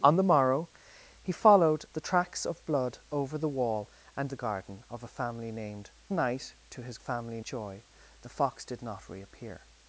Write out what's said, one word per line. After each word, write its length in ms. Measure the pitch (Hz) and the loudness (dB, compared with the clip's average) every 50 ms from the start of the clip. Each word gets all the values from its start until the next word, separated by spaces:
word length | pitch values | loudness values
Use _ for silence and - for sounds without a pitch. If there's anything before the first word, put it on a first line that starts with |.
| - | 8
On 120 | 143 160 | 6 6
the 80 | 180 190 | 6 4
morrow 460 | 190 165 143 131 131 131 147 175 - _ - - - - - - - - - | 6 6 6 6 4 2 0 -2 -8 _ -20 -20 -20 -20 -20 -20 -20 -20 -10
he 100 | - - | -6 -6
followed 540 | 180 - - 220 208 190 170 156 156 151 - - - | -6 6 8 8 10 10 8 6 4 2 -2 -8 -8
the 80 | 160 | -8
tracks 440 | - - - 180 180 - - - - | -4 2 2 2 2 0 -6 -6 -6
of 200 | - 165 - - | -6 -6 -6 -4
blood 340 | - 151 135 127 123 - - - - | -2 0 0 0 -2 -4 -8 -12 -6
over 260 | 151 143 139 131 151 | -4 -4 -2 -2 -4
the 120 | 147 156 151 | -4 -4 -2
wall 400 | 139 131 123 117 110 107 104 - - - - - _ | 0 0 0 0 0 -4 -6 -8 -16 -20 -20 -12 _
and 180 | - 139 | -6 -6
the 100 | 131 131 | -6 -6
garden 460 | - 127 113 104 95 - - 98 95 - - | -6 -4 -4 -4 -4 -6 -10 -14 -16 -14 -14
of 140 | 117 113 120 | -14 -12 -12
a 40 | |
family 440 | 113 - - 127 120 117 117 117 113 | -14 -8 -6 -6 -6 -6 -6 -8 -8
named 400 | 110 113 107 104 104 104 101 - _ _ - _ | -8 -8 -8 -8 -10 -10 -14 -16 _ _ -10 _
Night, 460 | 196 175 139 123 123 131 - - - _ _ _ | -2 -2 0 0 -2 -4 -8 -14 -18 _ _ _
to 120 | - - | -14 -12
his 160 | 117 127 113 | -12 -12 -12
family 440 | - - - 127 120 117 117 113 113 | -12 -8 -8 -6 -6 -6 -8 -10 -10
joy, 420 | 110 - - 120 107 101 95 101 - _ _ - - - - - | -10 -8 -8 -8 -8 -8 -12 -14 -18 _ _ -20 -20 -20 -20 -20
the 80 | - 123 | -20 -18
fox 360 | - - 143 127 - - - | -2 0 -2 -2 -2 -8 -12
did 180 | - 127 113 | -12 -10 -10
not 260 | 123 117 101 95 - - | -8 -10 -10 -10 -12 -14
reappear. 580 | 92 95 98 - - - 123 113 87 82 - - _ _ _ | -14 -14 -14 -16 -18 -16 -14 -14 -14 -14 -18 -20 _ _ _